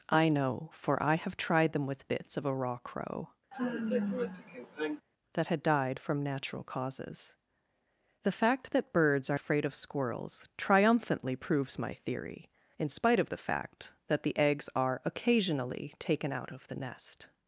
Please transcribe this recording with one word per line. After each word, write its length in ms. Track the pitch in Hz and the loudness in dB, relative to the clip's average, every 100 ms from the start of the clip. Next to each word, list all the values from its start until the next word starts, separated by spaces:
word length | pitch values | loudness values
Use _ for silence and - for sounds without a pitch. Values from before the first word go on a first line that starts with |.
| - | 4
I 200 | 156 160 | 4 6
know, 420 | 147 135 113 160 | 4 2 -2 -8
for 300 | - - 139 | -6 0 2
I 140 | 143 160 | 2 2
have 200 | 190 - | 0 -6
tried 360 | - 165 160 | 2 4 4
them 140 | 151 139 | 2 -2
with 220 | 139 - | -4 -4
bits 280 | 123 - - | -4 -2 -4
of 100 | 147 | -2
a 80 | |
raw 240 | 131 127 120 | 0 -2 -4
Crow, 520 | - - - - 160 _ _ - 247 233 320 508 - 494 - - - 508 - - 151 - _ _ _ | -8 -8 -6 -6 -8 _ _ -6 -4 -2 0 0 0 -2 -4 -6 -16 -18 -16 -6 -4 -4 _ _ _
that 140 | - 156 | -4 -2
had 160 | 160 | 0
died 360 | 160 147 131 131 | 2 2 2 -4
from 240 | - 143 | -2 -2
natural 400 | 143 135 - 131 | -2 -4 -6 -10
causes. 760 | - 135 131 - - - - _ _ _ _ _ _ _ _ _ | -6 -4 -4 -6 -12 -12 -18 _ _ _ _ _ _ _ _ _
The 80 | 202 | -4
fact 400 | - 226 262 - | 2 2 2 0
that 220 | 277 - | -2 2
Birds 360 | 170 151 143 131 | 4 4 4 0
are 100 | |
afraid 320 | 143 - 147 143 | -4 2 0 2
of 100 | - | -4
Squirrels 720 | - 143 123 110 - - - - | -4 -2 -2 -2 -6 -10 -14 -10
triumphantly 800 | - 196 208 233 - 156 135 127 | 4 6 8 4 2 -2 -2 -4
proves 420 | - 151 131 - | 0 0 2 -4
my 160 | 117 | -6
theory, 560 | - - 123 - - - _ _ - | -6 -6 -4 -6 -12 -18 _ _ -6
in 100 | 151 | -6
spite 320 | - 233 233 | 0 2 4
of 100 | - | 2
the 80 | 87 | -2
fact 560 | - 73 - _ - _ _ | -2 -4 -4 _ -16 _ _
that 160 | 147 | 0
the 120 | 147 - | 0 2
eggs 320 | 147 143 - 131 | 2 2 -2 0
are 260 | 131 127 160 | 0 0 -4
occasionally 880 | - - 240 190 143 123 - 147 - | -2 2 2 2 -2 -2 -6 -8 -8
taken 320 | - 151 147 | -2 0 0
out 200 | 131 127 | -4 -6
of 160 | 131 - | -12 -10
the 80 | 135 | -8
nest. 520 | 131 - - - - _ | -8 -10 -18 -18 -20 _